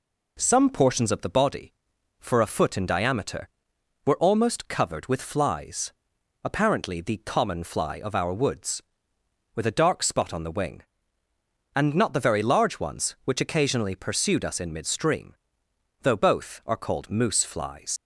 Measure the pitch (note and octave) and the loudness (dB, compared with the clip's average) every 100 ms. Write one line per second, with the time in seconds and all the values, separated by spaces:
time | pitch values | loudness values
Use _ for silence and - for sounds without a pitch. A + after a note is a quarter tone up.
0 | _ _ _ - - B3 C4+ - C3+ - | _ _ _ -4 4 6 4 6 4 4
1 | A2+ G#2 F#2 C3 C#3 - - _ _ _ | 0 0 0 2 0 -2 -14 _ _ _
2 | _ _ - A#2+ G#2+ - E3+ - F2+ F2 | _ _ 0 2 2 2 2 2 0 0
3 | A#2 B2 - - - _ _ _ _ _ | 0 -2 -4 -10 -12 _ _ _ _ _
4 | - C#3 F3 G#3+ A#3 - - - A#2+ D#2 | 0 4 4 4 2 -2 -8 -2 -2 -4
5 | - B2+ - D3 C#3+ D#2 - - - _ | -4 -4 -2 0 0 0 -6 -8 -10 _
6 | _ _ _ _ C3 - G#3+ C3+ - E2+ | _ _ _ _ -8 0 0 0 -2 -6
7 | E2+ G#2+ - - A2 E2+ E2+ G2+ D#2 D2+ | -4 -6 -2 0 0 -2 -4 -4 -4 -6
8 | G#2+ G2+ F2+ F#2+ C#3 - - - _ _ | -4 -2 -2 0 -2 -2 -8 -10 _ _
9 | _ _ _ _ _ - A2 G#2+ E3 - | _ _ _ _ _ -4 -2 2 2 2
10 | - - G2+ E2+ E2 F2 F2 - _ _ | -2 -2 -2 -4 -4 -4 -6 -8 _ _
11 | _ _ _ _ _ _ _ C#3 D3 D3+ | _ _ _ _ _ _ _ 0 2 2
12 | - C#3+ B2+ G#2+ A2 F3 A3+ - D#2 B1 | 2 2 2 2 4 2 2 -2 -8 -4
13 | - - - B2+ C#3 D#3+ C#3+ B2 G2+ F#2 | -6 -4 -4 -2 -2 0 2 2 -2 -4
14 | - - - D#3 F2 - F2 D#2+ - - | -4 -2 0 0 0 -4 -6 -6 -6 -2
15 | D#3+ G2+ G1+ _ _ _ _ _ _ _ | 0 -2 -6 _ _ _ _ _ _ _
16 | C3+ A#2+ F#3+ F#2 - - - A2+ - D#2+ | 0 4 4 2 -4 -14 -6 -4 -2 -4
17 | - G#2 A#2+ - - - C#2 D2 - - | -2 0 2 0 -2 -6 -8 -10 -10 -8